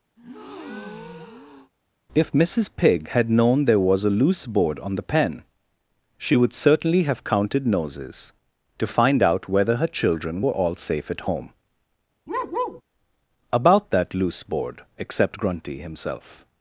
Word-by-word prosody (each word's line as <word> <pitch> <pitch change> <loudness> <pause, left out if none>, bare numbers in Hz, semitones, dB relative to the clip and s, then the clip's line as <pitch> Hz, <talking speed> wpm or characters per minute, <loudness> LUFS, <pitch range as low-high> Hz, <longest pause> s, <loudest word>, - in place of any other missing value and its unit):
If 155 -1 +1
Missus 175 - +3
Pig 85 - +1
had 120 -2 +1
known 120 +5 +4
there 110 -3 +5
was 95 +1 +2
a 105 - +2
loose 145 - +1
board 100 - -1
on 100 -1 -5
the - - -8
pen - - 0 0.7
she - - +1
would 125 -1 +3
certainly 165 +4 +4
have 140 -5 -3
counted 105 +7 -1
noses 75 - -4 0.5
to - - -1
find 130 +3 +3
out 85 - +1
whether 100 +5 +2
her 165 - 0
children 85 - -2
were - - +1
all 85 -2 -1
safe - - -3
at - - -6
home. - - -5 2.0
about 195 +4 +4
that 90 0 0
loose 95 -2 -2
board - - -6 0.2
except 105 - 0
Grunty 85 -9 -5
himself. 80 -1 -7
105 Hz, 135 wpm, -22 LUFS, 90-140 Hz, 2.0 s, there